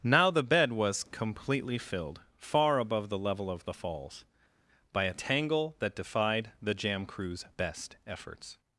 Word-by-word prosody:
Now 150 +10 +8
the 160 -3 +4
bed 155 +1 +6
was 105 -3 +1
completely 120 +3 -3
filled, 85 -10 -7
far 150 -2 +3
above 110 -3 -1
the 100 -2 -3
level 100 -1 -2
of 85 -2 -8
the - - -5
falls, - - -9 0.7
by 95 -1 +2
a 90 -1 0
tangle 155 +5 +1
that - - -2
defied 110 0 0
the 105 0 0
jam 100 -1 -2
crew's 90 -3 -8
best - - -5
efforts. - - -12
110 Hz, 155 wpm, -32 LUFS, 100-135 Hz, 0.7 s, Now